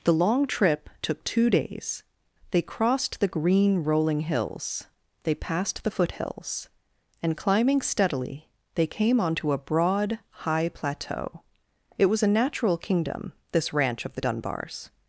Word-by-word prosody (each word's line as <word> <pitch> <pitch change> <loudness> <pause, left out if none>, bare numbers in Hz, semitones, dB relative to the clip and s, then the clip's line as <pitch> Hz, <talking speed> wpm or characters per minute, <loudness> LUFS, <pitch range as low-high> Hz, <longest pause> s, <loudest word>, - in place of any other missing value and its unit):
The 170 - +5
long 220 - +3
trip 170 - +2
took 155 -1 -3
two 235 +1 +3
days. - - -1 0.5
They 175 - +4
crossed 255 +8 0
the 200 - +3
green, 185 +2 +3
rolling 155 0 +2
hills; 160 +1 -3 0.4
they 155 - +1
passed 170 +6 -3
the 215 - 0
foothills, 180 -4 -3 0.5
and 160 -2 0
climbing 235 - +3
steadily 150 - -1 0.3
they 165 -2 +3
came 230 +8 +2
onto 165 -5 +1
a 140 - 0
broad, 185 +10 +1
high 160 +1 -1
plateau 145 -3 -6 0.6
it 195 - +7
was 215 +3 +1
a 210 - +5
natural 220 - +2
kingdom, 185 +2 -2 0.2
this 165 -4 +1
ranch 130 -6 +1
of - - -8
the - - -5
Dunbars. - - -4
175 Hz, 145 wpm, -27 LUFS, 155-210 Hz, 0.6 s, it